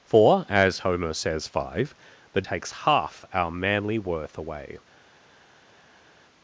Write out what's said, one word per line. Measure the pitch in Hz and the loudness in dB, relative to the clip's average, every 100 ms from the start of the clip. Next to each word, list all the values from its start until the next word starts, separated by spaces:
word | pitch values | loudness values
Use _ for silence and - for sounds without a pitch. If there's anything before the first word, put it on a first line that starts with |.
For, | _ 113 110 190 160 | _ 6 8 6 2
as | 101 95 - | 4 4 2
Homer | 95 87 82 | -2 -2 -2
says | 78 92 80 - | -4 -4 -4 -4
five | 80 67 78 143 - - - _ | -6 -4 -4 -6 -8 -20 -20 _
"'The | 98 | -6
Takes | 95 87 - - | -4 -8 -8 -2
half | - 139 76 - - | 2 2 0 -12 -6
our | 92 85 | -2 -2
manly | 87 95 104 104 113 | -2 0 0 -2 -4
worth | 95 82 73 - | -4 -6 -6 -10
away. | 80 76 69 73 _ _ _ _ _ _ _ _ _ _ _ _ _ _ _ _ | -10 -12 -14 -18 _ _ _ _ _ _ _ _ _ _ _ _ _ _ _ _